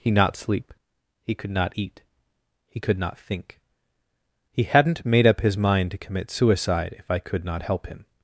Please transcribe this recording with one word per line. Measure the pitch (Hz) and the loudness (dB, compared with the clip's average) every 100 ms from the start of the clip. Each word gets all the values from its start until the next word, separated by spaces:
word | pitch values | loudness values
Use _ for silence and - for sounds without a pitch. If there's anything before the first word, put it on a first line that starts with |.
He | 120 | 2
not | 101 95 | 4 2
sleep, | - - 98 - - _ _ _ _ | 0 -4 -4 -4 -20 _ _ _ _
he | - | -8
could | 110 104 | -6 -4
not | 95 90 | -2 -2
eat, | - 98 - _ _ _ _ _ _ _ | -2 -8 -10 _ _ _ _ _ _ _
he | - | -6
could | - 95 | -2 -2
not | 92 - | -2 -8
think, | _ 92 - - _ _ _ _ _ _ _ _ _ | _ -8 -8 -20 _ _ _ _ _ _ _ _ _
he | - | -4
hadn't | 117 139 147 165 117 | 4 4 4 -2 2
made | 117 | 6
up | 113 107 | 6 4
his | 107 98 | 0 0
mind | 101 98 90 | 2 2 0
to | 98 | -6
commit | - 95 - | -8 -8 -8
suicide | - 120 98 - 85 85 - | 0 2 2 0 -2 -4 -12
if | - | -6
I | 90 | -6
could | - 92 | -4 -6
not | 87 82 | -6 -8
help | - 95 - | -4 -6 -6
him. | - - _ | -16 -20 _